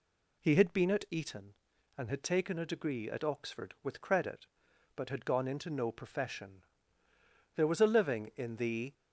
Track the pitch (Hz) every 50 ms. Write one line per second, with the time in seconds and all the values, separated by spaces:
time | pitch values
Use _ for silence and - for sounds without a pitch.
0 | _ _ _ _ _ _ _ _ _ 160 147 165 202 175 _ 196 180 180 202 214
1 | - _ 170 165 151 - - 104 98 101 101 _ _ _ _ _ _ _ _ -
2 | 127 104 135 135 - - 180 185 185 - 185 165 165 147 165 - - 156 135 117
3 | 107 110 - 117 156 151 139 - - - - - - - - _ - 135 - -
4 | - - 196 180 143 - - - - _ _ _ _ _ _ _ _ _ _ -
5 | 127 - 139 131 - - 131 127 131 131 139 147 - 170 151 135 120 113 - -
6 | 131 - - 151 131 - - - 101 98 95 92 _ _ _ _ _ _ _ _
7 | _ _ _ _ _ _ _ _ _ _ _ - 156 151 165 156 220 214 220 226
8 | 190 147 123 110 107 110 _ - 127 117 113 104 120 117 117 113 120 139 143 _
9 | _ _